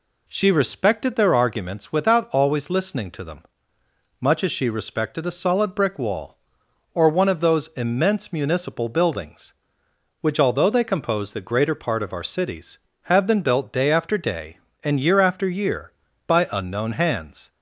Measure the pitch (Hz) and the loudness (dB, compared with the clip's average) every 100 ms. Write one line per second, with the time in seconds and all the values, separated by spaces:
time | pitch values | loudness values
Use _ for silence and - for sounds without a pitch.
0 | _ _ _ - 196 165 123 - 196 226 | _ _ _ 0 2 4 2 2 2 2
1 | 254 220 202 127 120 110 90 101 - 156 | -2 2 4 4 2 -2 -6 -8 -4 -2
2 | 180 233 233 135 139 147 - 185 185 135 | 2 2 2 0 2 0 -2 -4 -2 -6
3 | 95 - 82 73 _ _ _ _ _ _ | -6 -10 -12 -12 _ _ _ _ _ _
4 | _ _ 127 151 180 - 123 110 - - | _ _ 0 0 0 -2 -2 -2 -6 -4
5 | 110 - 170 - - 190 208 190 196 190 | -6 -6 -8 -2 0 0 0 0 -2 -2
6 | 117 87 73 _ _ _ _ _ _ 180 | -4 -4 -8 _ _ _ _ _ _ 4
7 | 160 160 196 170 165 160 - - 117 120 | 4 6 2 2 2 2 -2 -6 -4 2
8 | 175 214 - 160 143 175 - - 117 151 | 2 0 -4 -4 0 -2 -4 -6 -2 2
9 | 175 104 78 - - _ _ _ _ _ | 0 0 -8 -14 -20 _ _ _ _ _
10 | _ _ 156 143 135 120 156 240 233 175 | _ _ -2 2 2 4 2 2 0 -2
11 | - 107 101 113 92 120 143 151 - 110 | -2 -2 -2 -8 -2 0 0 -2 -2 -2
12 | 101 90 85 - 180 82 - - _ _ | -2 -6 -6 -4 -4 -6 -12 -18 _ _
13 | - 185 196 214 139 123 - 127 139 160 | 2 2 4 0 2 0 0 0 2 2
14 | - 208 120 85 78 - _ _ 147 143 | 0 -4 -2 -6 -10 -16 _ _ -2 0
15 | 147 196 185 185 190 180 196 85 73 _ | 2 4 2 0 -4 -2 -2 -4 -8 _
16 | _ _ - 165 175 98 92 101 110 113 | _ _ 0 2 2 -2 -4 -4 -4 -2
17 | 170 107 76 - - _ | -2 -2 -6 -18 -20 _